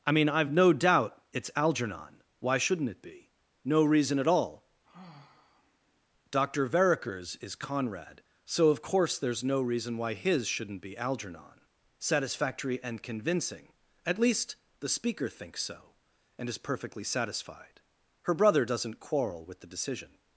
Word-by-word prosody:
I 145 - +4
mean, 150 0 +6
I've 155 -1 +2
no 180 +2 +8
doubt 180 +2 +4
it's 130 - -5
Algernon. 130 -9 -1 0.2
Why 130 +3 +2
shouldn't 145 +1 +1
it 95 - -15
be?" - - -19 0.3
"No 155 +3 +4
reason 150 -2 +4
at 135 - 0
all. 175 +2 +2 1.6
Doctor 140 0 +1
Vereker's 160 - +2
is - - -9
Conrad, 135 - -5 0.2
so, 160 -2 +4
of 150 - +2
course, 185 -4 +2
there's 120 -3 -2
no 135 0 +1
reason 120 -1 -2
why 115 -1 -3
his 140 - 0
shouldn't 100 -3 -4
be 95 0 -12
Algernon." 110 -10 -7 0.4
Satisfactory 125 -2 -1
and 115 -4 -7
convincing! 130 +9 -3 0.3
At 180 +4 0
least, 235 -1 +2 0.2
the - - -4
speaker 235 -1 -1
thinks - - -7
so, - - -9 0.4
and - - -6
is - - -5
perfectly - - -6
satisfied. - - -5 0.4
Her 175 - +1
brother 205 - +5
doesn't 120 -2 -3
quarrel 120 - -3
with - - -15
the - - -17
decision. - - -6
135 Hz, 145 wpm, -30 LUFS, 120-160 Hz, 1.6 s, no